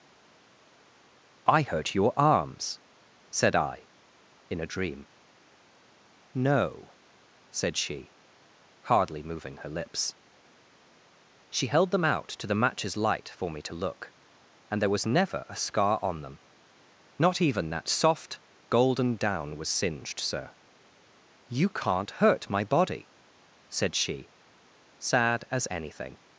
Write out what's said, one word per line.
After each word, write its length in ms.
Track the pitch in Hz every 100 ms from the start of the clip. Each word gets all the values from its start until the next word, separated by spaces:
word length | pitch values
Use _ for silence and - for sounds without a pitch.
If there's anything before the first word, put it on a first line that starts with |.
| _ _ _ - _ _ - - - _ - _ _ _ -
"I 140 | 147
hurt 340 | 143 80 76 95
your 160 | 104 -
arms," 640 | 147 117 71 - - - _ _ _ _ _
said 240 | - 110 90
I, 300 | 73 64 - _ _ _ _ _ _
in 100 | 85
a 80 | 82
dream. 400 | 95 92 69 69 _ _ _ _ _ _ _ _ _ _ _ _
"No," 600 | 131 131 139 85 - - - _ _ _ _ _
said 260 | - 92 80
she, 340 | - 71 64 _ _ _ _ _ _ _
hardly 420 | - 113 90 76
moving 340 | 78 82 - 69
her 120 | 73
lips. 440 | 80 - - - - _ _ _ _ _ _ _ _ _ _ _ _ _
She 180 | - 123
held 240 | 147 185
them 120 | 190
out 240 | 160 98 - -
to 80 | 101
the 140 | 104
match's 360 | 120 - 101 104
light 320 | 107 85 -
for 200 | - 90
me 120 | 76
to 120 | -
look 400 | 85 90 - - _ - _ _ _ _
and 120 | 104
there 140 | 101 101
was 100 | 113
never 400 | 139 190 67 -
a 80 | 101
scar 420 | - - 101 107
on 180 | 98 82
them 200 | 69 69 _ _ _ _ - _ - -
not 240 | 170 180
even 300 | 165 104 80
that 160 | 80 -
soft, 520 | - 160 160 - - _ _ _
golden 460 | 117 131 127 123 113
down 400 | 107 90 73 78
was 140 | 80
singed, 500 | - 98 73 58 -
sir. 340 | - 73 65 - _ _ - _ _ _ _ _ _
"You 200 | 120 196
can't 540 | - - 92 101 -
hurt 260 | 214 - -
my 160 | 101
body," 460 | 104 147 180 - - - _ _ _ _ _
said 260 | - 95 -
she, 340 | - 71 67 _ _ _ _ _ _ _
sad 440 | - 127 117 117 -
as 180 | 131 -
anything. 500 | 87 78 - 65 - _